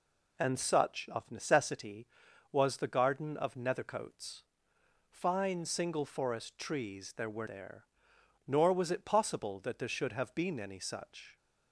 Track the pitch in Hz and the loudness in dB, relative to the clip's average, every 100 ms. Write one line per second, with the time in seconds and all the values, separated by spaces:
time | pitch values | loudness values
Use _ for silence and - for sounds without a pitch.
0 | _ _ _ _ 135 131 - 160 - - | _ _ _ _ 0 2 4 6 6 0
1 | - 113 - 113 - 151 - 131 107 104 | -6 -8 -6 -10 6 6 6 -8 -10 -12
2 | - _ - - _ 139 139 - 135 135 | -16 _ -20 -20 _ 4 4 2 0 4
3 | 131 139 151 147 139 127 123 131 - - | 4 2 -6 -4 -4 -2 -2 -2 -4 -8
4 | - _ - - _ _ _ _ _ _ | -10 _ -14 -14 _ _ _ _ _ _
5 | _ - 180 185 196 180 160 - 175 156 | _ -2 0 2 0 -2 -4 -2 -2 -2
6 | 139 - 131 113 - - - 151 107 98 | -4 -2 -2 -2 -6 -12 -6 -4 -4 -8
7 | 95 - 113 107 110 98 95 107 _ _ | -12 -8 -6 -4 -8 -8 -12 -16 _ _
8 | _ _ _ _ - 139 170 185 175 175 | _ _ _ _ 0 4 6 4 0 -2
9 | - 208 214 165 107 98 127 - 120 - | 2 2 2 -4 -4 -4 -6 -4 -4 -2
10 | 135 107 123 - 180 139 101 95 - 98 | -2 -2 -4 -2 -2 -2 -8 -8 -8 -8
11 | - - - _ _ _ _ | -12 -18 -20 _ _ _ _